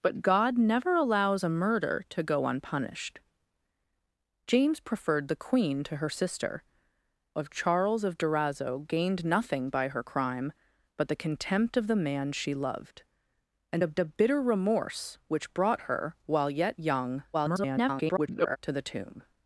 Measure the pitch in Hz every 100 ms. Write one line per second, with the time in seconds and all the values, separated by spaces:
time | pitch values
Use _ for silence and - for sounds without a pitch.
0 | - - 190 190 233 240 220 233 349 349
1 | 269 208 196 196 175 165 196 226 - -
2 | - - 160 147 131 127 - 143 123 -
3 | - - _ _ _ _ _ _ _ _
4 | _ _ _ _ - 247 285 311 - 220
5 | - 151 143 156 - 262 170 139 143 151
6 | 151 - 147 - - - _ _ _ _
7 | _ _ _ 156 147 - 180 175 196 226
8 | 202 170 160 151 151 143 131 131 151 160
9 | 180 185 165 175 - 139 131 135 131 131
10 | - 139 127 127 139 - _ _ _ -
11 | 151 151 160 151 - 190 226 254 214 220
12 | 151 143 139 - - 139 135 - - -
13 | _ _ _ _ _ _ _ 170 170 156
14 | 160 - 226 285 247 208 190 220 - -
15 | - - _ 156 - - 196 - - 127
16 | 156 - - 151 143 143 180 - 156 131
17 | 127 131 - 160 151 185 190 135 247 135
18 | 156 185 151 - - - - 139 - 113
19 | 98 110 - _